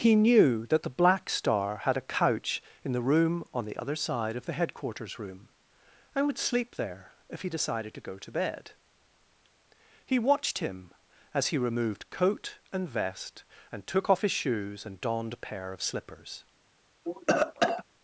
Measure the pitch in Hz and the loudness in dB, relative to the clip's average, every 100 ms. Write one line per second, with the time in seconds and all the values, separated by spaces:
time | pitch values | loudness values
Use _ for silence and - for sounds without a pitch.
0 | 233 214 214 240 156 113 117 156 147 127 | 8 6 8 8 8 4 2 0 0 4
1 | 180 190 - - 147 107 101 104 - 131 | 4 4 -2 -2 2 2 2 0 0 0
2 | - - 160 110 - - - - 143 123 | -2 0 2 2 -2 -8 -8 -8 -2 0
3 | 120 156 165 170 - 127 107 - 120 156 | 4 4 4 0 -2 -6 -4 -6 -6 -4
4 | - 127 110 117 - 139 170 - 131 - | -2 -2 -2 -4 -6 -2 -2 -2 -8 -6
5 | 107 - 101 92 107 _ _ _ _ - | -10 -8 -10 -10 -18 _ _ _ _ -20
6 | _ 277 285 - - 240 233 - 104 92 | _ -2 -2 -2 -2 -2 -2 -6 -6 -6
7 | - - _ - 185 156 - 117 107 110 | -16 -20 _ -8 -6 -4 -2 -4 -6 -10
8 | 95 95 - 143 180 - - - _ _ | -10 -10 -6 -4 -4 -4 -14 -20 _ _
9 | _ _ _ _ _ _ _ _ _ _ | _ _ _ _ _ _ _ _ _ _
10 | - 254 233 285 - - 147 95 92 _ | -2 2 4 2 2 -4 -4 -6 -14 _
11 | _ _ _ 139 - 143 123 117 113 101 | _ _ _ -2 0 0 0 0 0 -2
12 | - - 180 214 - - _ 190 175 113 | -10 0 0 0 -8 -14 _ -6 -4 -2
13 | 95 98 - - _ - - 107 - 190 | -4 -6 -14 -16 _ -20 -14 -12 -2 -2
14 | 190 190 202 - 143 113 101 101 104 95 | 2 2 2 -2 -2 -2 -4 -8 -12 -6
15 | 120 113 113 113 - 101 92 95 - 110 | -4 -4 -4 -8 -10 -8 -8 -6 -6 -6
16 | - 80 - - _ _ _ _ _ _ | -8 -18 -14 -16 _ _ _ _ _ _
17 | 330 - - - - - - - - _ | -10 -4 0 2 0 2 0 0 -8 _